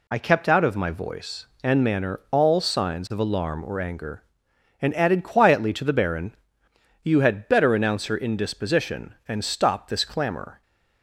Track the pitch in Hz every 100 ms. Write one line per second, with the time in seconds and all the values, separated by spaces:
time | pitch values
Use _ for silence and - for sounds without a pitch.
0 | _ 120 - 165 - 165 151 101 87 85
1 | - - - - - _ 127 135 123 98
2 | 95 - _ 139 156 170 - - 92 85
3 | 90 104 107 101 82 78 90 98 90 82
4 | 78 71 _ _ _ _ _ _ 139 156
5 | 170 185 - 226 214 135 110 101 139 131
6 | 90 82 92 _ _ _ _ _ _ _
7 | 160 151 135 101 - 240 143 110 110 104
8 | - 110 120 107 101 - 104 160 - 69
9 | - _ - 107 - - 160 95 - -
10 | - - 135 76 50 - _ _ _ _